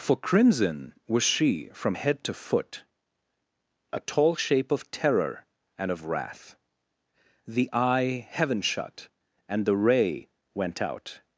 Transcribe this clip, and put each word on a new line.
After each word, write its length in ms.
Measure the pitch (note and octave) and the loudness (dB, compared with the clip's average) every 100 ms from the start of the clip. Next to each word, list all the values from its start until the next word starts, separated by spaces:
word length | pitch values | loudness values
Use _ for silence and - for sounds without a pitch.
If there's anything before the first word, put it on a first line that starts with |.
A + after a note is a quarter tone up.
For 160 | - C3 | 2 0
crimson 760 | - F#3+ B3 C#3+ F#2 D2+ C2+ _ - | 4 6 6 6 2 0 -12 _ -2
was 140 | A#2 | 0
she 480 | - - D3+ E2+ - | 2 2 0 0 -6
from 220 | - A2 | -4 -4
head 300 | F2+ C#3 C#3+ | -2 -2 -2
to 100 | - | -6
foot; 520 | - - A2 - - _ _ _ _ _ _ _ _ _ _ _ | -10 -2 -2 -2 -16 _ _ _ _ _ _ _ _ _ _ _
a 60 | - | -10
tall 380 | - - D#3 E3+ | -2 2 2 2
shape 340 | - C3+ C3 | 0 0 2
of 180 | C#3 - | -4 -4
terror 520 | - D3+ A2+ D2+ A#1 _ _ _ - | -2 2 2 0 -6 _ _ _ -8
and 140 | F#2+ | -4
of 140 | E2+ | -4
wrath. 500 | D#2 D#2 G#1+ - - - _ _ _ _ _ _ _ _ | -4 -4 -6 -14 -20 -20 _ _ _ _ _ _ _ _
The 240 | - A#2 B2+ | -4 -2 0
eye 560 | A#2+ B2+ B2+ B2+ B2+ A#2 | 0 2 2 0 -4 -8
heaven 300 | - D#3 A2 | -2 0 0
shut 480 | F2+ - - - - _ _ _ - | -2 -4 -8 -12 -20 _ _ _ -6
and 160 | G#2 | -2
the 100 | G#2 | 0
ray 540 | G2+ G#2+ B2+ G2 C#2 - _ _ | 2 4 4 2 -2 -12 _ _
went 260 | G2 F#2 - | -4 -4 -4
out. 380 | F2+ A1+ - - _ | -6 -6 -14 -20 _